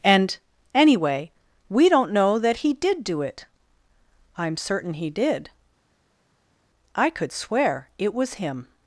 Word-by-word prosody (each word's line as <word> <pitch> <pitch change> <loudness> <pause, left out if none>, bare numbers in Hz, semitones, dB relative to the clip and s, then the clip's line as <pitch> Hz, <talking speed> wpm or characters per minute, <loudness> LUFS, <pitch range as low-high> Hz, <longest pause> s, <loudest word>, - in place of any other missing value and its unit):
And, 195 -1 +5 0.4
anyway, 170 - +4 0.4
we 280 - +6
don't 270 - +4
know 205 +1 +3
that 230 0 +1
he 295 +3 0
did 350 +1 -1
do 170 -7 -3
it." 140 - -9 0.9
"I'm 165 -2 -4
certain 180 -1 -4
he 160 0 -6
did. 255 - -2 1.5
I 300 - +3
could - - -6
swear 140 - -2
it 205 +2 -2
was 255 0 -3
him." 135 -9 -8
200 Hz, 135 wpm, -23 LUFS, 165-260 Hz, 1.5 s, we